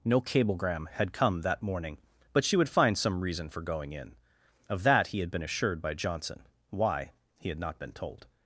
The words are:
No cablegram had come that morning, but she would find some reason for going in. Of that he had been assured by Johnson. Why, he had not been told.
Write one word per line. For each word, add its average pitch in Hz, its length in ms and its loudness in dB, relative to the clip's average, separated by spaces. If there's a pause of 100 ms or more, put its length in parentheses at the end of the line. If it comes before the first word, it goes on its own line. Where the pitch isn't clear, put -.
No 120 160 4
cablegram 92 720 0
had 95 200 -2
come 95 300 2
that 90 200 -2
morning, 87 360 -4 (340)
but 135 120 4
she - 120 2
would 165 140 4
find 123 260 4
some 92 240 0
reason 85 300 -4
for 85 120 -8
going 78 300 -4
in. 71 200 -10 (580)
Of 95 140 -2
that 127 240 4
he 104 120 -4
had 87 100 -2
been 87 120 -4
assured 85 400 -2
by 78 140 -4
Johnson. 85 480 -6 (280)
Why, 92 420 0 (260)
he 95 100 -6
had 80 100 -4
not 82 200 -6
been 69 140 -12
told. - 340 -10 (180)